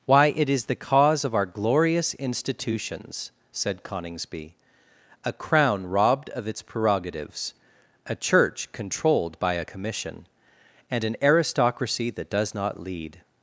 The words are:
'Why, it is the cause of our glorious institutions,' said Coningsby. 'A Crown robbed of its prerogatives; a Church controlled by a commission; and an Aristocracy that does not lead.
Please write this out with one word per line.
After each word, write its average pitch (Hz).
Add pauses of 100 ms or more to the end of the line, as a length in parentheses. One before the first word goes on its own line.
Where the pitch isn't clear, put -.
'Why, 139
it 147
is 135
the 123
cause 143
of 117
our 101
glorious 147
institutions,' - (200)
said -
Coningsby. 85 (680)
'A 120
Crown 123
robbed 107
of 107
its -
prerogatives; 90 (540)
a 117
Church -
controlled 98
by 90
a 85
commission; 87 (600)
and 120
an 110
Aristocracy 127
that 85
does 101
not 101
lead. 87 (220)